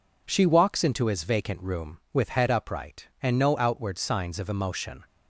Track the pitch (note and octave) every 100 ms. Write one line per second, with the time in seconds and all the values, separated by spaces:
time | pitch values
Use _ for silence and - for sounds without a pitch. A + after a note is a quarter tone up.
0 | _ _ - - F#3 E3 G3 - D#3 A#2
1 | A2+ F#2+ E2 A2 - F#2+ F#2+ F2 D#2 E2
2 | _ C#3+ A2+ - B2 A#2 - D#2+ D2+ -
3 | - _ C3 B2 C#3 D3 A#2+ A#2 G#2+ F#2
4 | - G#2+ F2 E2+ F#2+ G2+ F#2+ - - -
5 | - _